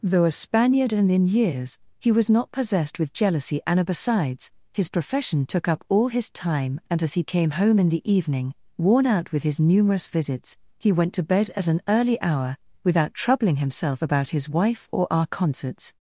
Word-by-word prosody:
Though 180 -3 +3
a 165 - +2
Spaniard 245 - +3
and 200 -3 +3
in 185 0 +3
years, 160 - 0 0.2
he 235 - +2
was 225 -1 +3
not 225 +2 +2
possessed 200 - -1
with 160 -4 -3
jealousy; 160 - 0
and 180 +1 +2
besides, 175 - -1 0.2
his 195 -5 -1
profession 175 - -1
took 180 +6 -3
up 165 -2 -1
all 210 +5 +3
his 245 -2 -1
time; 145 -4 -3
and 170 -1 -1
as 155 -3 +1
he 175 - 0
came 170 -1 0
home 205 +7 +3
in 180 -3 +3
the 165 0 -1
evening, 140 -9 0 0.2
worn 225 +10 +4
out 205 -9 0
with 150 -2 -2
his 150 -1 -1
numerous 195 +3 +3
visits, 140 -6 -3 0.2
he 215 - +2
went 175 -1 +1
to 180 - 0
bed 190 +6 +1
at 195 -3 -4
an 165 +1 +1
early 235 +3 +2
hour, 135 -5 -2 0.3
without 170 -4 +1
troubling 235 - +1
himself 140 0 -2
about 145 -4 -1
his 150 -2 -2
wife 205 +10 -1
or 180 - 0
our 165 0 +1
concerts. 145 -6 -3
175 Hz, 195 wpm, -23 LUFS, 150-210 Hz, 0.3 s, worn